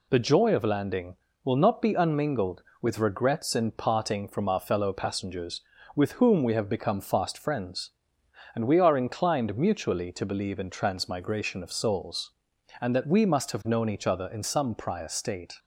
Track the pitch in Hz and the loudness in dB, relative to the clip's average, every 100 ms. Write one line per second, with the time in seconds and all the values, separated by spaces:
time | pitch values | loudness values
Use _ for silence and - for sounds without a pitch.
0 | _ 127 113 156 226 143 107 101 98 95 | _ 0 4 4 4 2 2 -2 -2 -4
1 | 90 90 _ _ 135 127 196 247 226 180 | -6 -16 _ _ 0 4 4 4 0 2
2 | 165 147 147 127 95 - _ _ 117 107 | 2 2 0 0 -2 -4 _ _ -4 2
3 | 107 95 123 - - 123 113 - - 110 | 0 2 0 0 -2 0 -2 -2 0 0
4 | - 104 101 - 101 92 - 104 101 95 | 0 -4 -4 -4 0 0 0 0 0 -2
5 | 107 - 95 90 85 - _ _ - - | -6 -6 -8 -8 -8 -10 _ _ -8 0
6 | 143 - 247 190 120 110 101 113 - 98 | 0 4 6 6 4 0 0 -2 -2 -4
7 | - - 90 - - 139 92 92 - _ | 0 0 0 -4 -4 -4 -6 -10 -12 _
8 | _ _ _ - - 117 113 165 175 143 | _ _ _ -20 -12 -4 2 6 6 4
9 | 123 - 180 151 110 101 190 208 - 90 | 0 0 0 2 0 0 0 2 -2 -2
10 | 90 - 101 101 101 95 95 - 107 92 | -4 -6 -4 -2 -2 -4 -8 -4 -4 -2
11 | - 90 90 107 - 98 87 - 117 95 | -6 -6 -4 -4 -4 -8 -8 -4 -2 -2
12 | 85 - - _ _ _ _ - 123 127 | -4 -10 -10 _ _ _ _ -6 -2 0
13 | 143 196 214 143 - 110 110 117 113 101 | 2 4 4 2 0 -4 0 0 0 -2
14 | 110 92 92 110 - 151 135 104 - 87 | -2 -2 -4 -6 -2 -2 -2 -4 -6 -6
15 | 82 - - 95 85 - | -6 -6 -6 -6 -10 -18